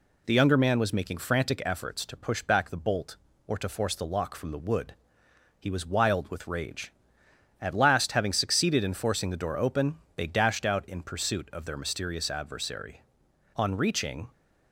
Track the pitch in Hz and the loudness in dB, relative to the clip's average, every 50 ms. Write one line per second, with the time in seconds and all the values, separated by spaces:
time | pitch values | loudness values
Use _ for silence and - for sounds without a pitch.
0 | _ _ _ _ _ - 117 120 135 143 147 135 131 127 123 117 113 101 - 101 | _ _ _ _ _ 4 6 8 8 8 8 6 6 6 4 4 2 2 0 -2
1 | 92 - - 87 - - 123 127 127 - 127 - - 92 92 - - 67 - - | -2 -2 -6 -8 0 2 2 2 2 0 -2 -2 -2 -4 -4 -4 -6 -10 -8 -10
2 | - - - - - - 120 - - - 107 98 90 - - 87 80 107 98 90 | -10 -10 -12 -8 -4 -4 -4 -2 2 2 2 2 2 0 -10 -4 -2 0 0 0
3 | 78 - - _ _ _ _ _ _ - 107 - - 92 - - 104 92 - - | -4 -8 -16 _ _ _ _ _ _ -6 -6 -4 -4 -6 -2 -2 -2 -2 -2 -4
4 | 90 80 90 101 90 - - - - 82 76 71 76 98 117 85 - - - _ | -4 -2 0 -2 -2 -2 -6 -10 -8 -8 -8 -6 -2 0 0 0 0 -4 -14 _
5 | _ _ _ _ _ _ _ _ _ _ _ _ - 110 92 92 82 82 90 107 | _ _ _ _ _ _ _ _ _ _ _ _ -6 -4 -4 -4 -4 0 2 4
6 | 113 110 101 90 76 - 90 87 - - 85 85 80 - - - - - _ _ | 4 4 4 2 0 -6 -10 -10 -6 -6 -4 -4 -4 -6 -8 -12 -14 -14 _ _
7 | _ _ _ _ _ _ _ _ _ _ _ _ 104 92 80 101 131 143 135 120 | _ _ _ _ _ _ _ _ _ _ _ _ -6 -4 2 4 6 6 6 4
8 | - - - 120 104 104 92 - - - - - - 175 151 127 101 95 95 - | 2 2 0 0 0 2 0 0 0 0 0 2 2 4 2 2 2 0 -2 0
9 | - 113 110 - - 90 90 82 87 82 76 76 110 127 - 139 139 143 156 - | 0 0 0 0 -2 -4 -4 -2 -4 -4 0 0 0 0 2 2 0 0 -2 -6
10 | _ _ _ - 85 80 80 110 107 113 - - - 107 101 98 - - 92 90 | _ _ _ -6 -6 0 2 4 4 4 2 0 0 0 0 0 -2 -6 -10 -10
11 | 85 - - 85 - - 110 87 76 - - 85 80 82 73 71 71 - - - | -8 -8 -8 -6 -4 -2 -4 -4 -6 -8 -12 -10 -8 -8 -8 -6 -6 -6 -4 -4
12 | 92 87 85 82 - - 71 76 73 73 69 62 - - 58 50 50 - - - | -4 -4 -4 -4 -4 -4 -4 -6 -6 -8 -8 -8 -8 -6 -8 -8 -10 -12 -16 -20
13 | _ _ _ _ _ _ _ _ _ _ _ - 107 98 95 95 147 220 - - | _ _ _ _ _ _ _ _ _ _ _ -2 0 0 2 0 0 0 0 -2
14 | - 76 65 71 107 - _ _ _ _ _ _ _ _ | -4 -4 -6 -8 -12 -14 _ _ _ _ _ _ _ _